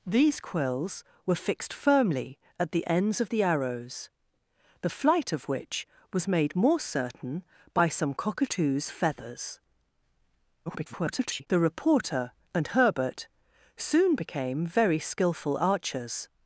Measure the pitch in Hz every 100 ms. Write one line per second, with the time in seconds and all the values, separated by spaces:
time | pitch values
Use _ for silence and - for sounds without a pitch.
0 | - 226 302 - - 170 135 127 185 -
1 | - _ - 175 - - - - - 277
2 | 220 135 120 131 _ - 180 170 - 170
3 | 208 208 233 226 190 156 131 120 123 -
4 | - _ _ _ _ _ _ _ 175 -
5 | 277 339 - 147 - 135 - - - _
6 | _ 185 185 175 147 180 240 330 - 143
7 | 123 - 127 160 - _ - - 165 -
8 | 147 139 214 - 269 - 147 135 - -
9 | 165 147 120 120 - - _ _ _ _
10 | _ _ _ _ _ _ 170 - - -
11 | 160 - - - - 175 165 - 311 285
12 | - 139 123 _ _ 175 147 262 240 156
13 | 127 - - _ _ _ _ - - 311
14 | 381 302 - 151 131 135 170 233 220 156
15 | - - 180 165 147 139 180 196 - 131
16 | 120 - - _